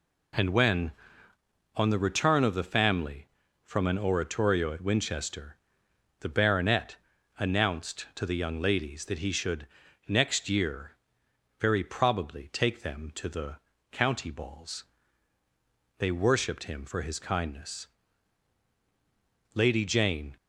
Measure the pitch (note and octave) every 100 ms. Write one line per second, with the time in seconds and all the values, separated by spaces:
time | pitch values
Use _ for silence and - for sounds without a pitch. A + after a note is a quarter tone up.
0 | _ _ _ - F#2+ G2+ B2 F2+ E2 -
1 | - - - _ _ _ _ - A2 G#2
2 | F#2+ - D#3+ D3+ B2 F#2 F2 A2+ G#2+ F#2
3 | D2+ C#2+ - _ _ _ _ G#2 F#2 F#2
4 | G2+ F2+ D#2+ - G#2 F#2 D#2+ D#2 F#2+ G#2+
5 | - D#2 - - D2+ - _ _ _ _
6 | _ _ F2+ D2+ G#2+ G2 F2+ A2+ - -
7 | _ _ _ - G2 G2 G#2+ E2 - -
8 | - - F2+ F2 E2+ D#2+ F2+ G2 D2+ D2
9 | - F2 F#2+ F2 F#2+ D#2+ C#2+ - - _
10 | - G#2 C#3 - - G2+ E2 C#2 D2 _
11 | _ _ _ _ _ _ A2 G#2+ F#2 -
12 | B2+ G#2 D2 - C#2 - A#2+ - - C#2+
13 | D#2 - E2+ E2 D2 D2 _ _ _ -
14 | B2+ B2 - - C#2 D2 E2 - - _
15 | _ _ _ _ _ _ _ _ _ _
16 | F#2+ F2 G#2+ C3 - E2 - D2 C#2 F#2
17 | D#2 D#2 - F#2 E2 C#2 D2+ - - _
18 | _ _ _ _ _ _ _ _ _ _
19 | _ _ _ _ _ G#2+ A#2+ A2+ G2+ A#2
20 | G#2 D#2 D2 -